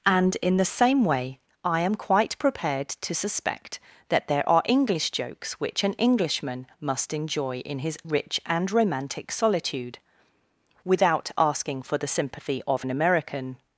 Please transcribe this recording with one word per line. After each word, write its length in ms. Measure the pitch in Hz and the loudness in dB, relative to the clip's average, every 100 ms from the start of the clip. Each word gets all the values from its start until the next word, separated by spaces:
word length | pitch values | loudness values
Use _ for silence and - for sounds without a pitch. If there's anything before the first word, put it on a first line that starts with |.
And 300 | 196 185 185 - | 2 4 2 2
in 200 | 180 185 | 0 2
the 80 | |
same 400 | 185 - 247 269 | 0 2 4 4
way 340 | 196 135 127 131 _ _ | 4 2 -2 -10 _ _
I 180 | 180 165 | -2 0
am 140 | 180 | 0
quite 420 | 214 - 196 220 - | -2 4 4 4 0
prepared 500 | 277 - 160 135 143 | 0 0 -2 -2 -4
to 240 | - - | -8 -6
suspect 680 | 170 165 - - - - - - - _ | -4 -4 -4 -4 -6 -12 -16 -18 -20 _
that 180 | 160 - | -2 2
there 200 | 143 - | 0 4
are 140 | 165 | 4
English 460 | - 262 254 165 - | 4 2 2 0 -2
jokes 480 | - 123 - - - | -4 -8 -10 -14 -6
which 240 | - - | -4 -2
an 100 | 98 | -2
Englishman 720 | - 240 247 165 - 139 127 127 _ | 2 2 4 2 -2 -6 -8 -12 _
must 340 | 147 131 - | -4 -2 -2
enjoy 460 | 151 156 151 135 127 | -4 -4 -2 -2 -4
in 200 | - 143 | -6 -4
his 180 | 156 156 165 | -4 -6 -2
rich 320 | 147 - - | -2 0 -8
and 260 | - 170 185 | -2 -2 2
romantic 640 | 220 214 135 139 - - | 2 2 0 -4 -8 -8
solitude, 680 | - 226 180 - 139 123 - _ _ _ _ _ _ _ _ | 0 2 2 -2 -6 -8 -12 _ _ _ _ _ _ _ _
without 460 | 180 185 185 160 - - | 0 4 4 2 -2 2
asking 440 | 156 147 - 135 | 2 2 -6 -6
for 140 | - 147 | -4 -2
the 120 | 143 | 0
sympathy 540 | - 143 - - 131 - | -2 -4 -6 -6 -4 -2
of 180 | 131 | -2
an 80 | 131 | -2
American. 680 | 135 165 175 - 139 131 127 _ | 0 4 2 0 -8 -8 -12 _